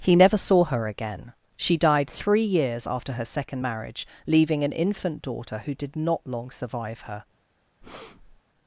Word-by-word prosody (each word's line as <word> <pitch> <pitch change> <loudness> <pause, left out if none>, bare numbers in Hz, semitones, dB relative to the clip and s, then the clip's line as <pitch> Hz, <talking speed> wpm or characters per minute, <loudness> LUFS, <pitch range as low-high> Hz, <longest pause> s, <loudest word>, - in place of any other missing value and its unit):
He 180 - +5
never 185 +4 +8
saw 185 -3 +5
her 120 -8 -2
again. 110 +1 -8 0.2
She 170 - +2
died 150 -4 +3
three 205 - +1
years 140 - 0
after 125 +2 -5
her 120 -1 -5
second 135 +1 0
marriage, 115 -3 -6 0.2
leaving 160 -2 +3
an 145 - 0
infant 180 -1 -3
daughter 115 -4 -7
who 145 -2 -5
did 145 +2 -8
not 165 +1 -1
long 125 0 -8
survive 115 -3 -6
her. 105 -1 -12
140 Hz, 160 wpm, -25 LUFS, 120-165 Hz, 0.2 s, never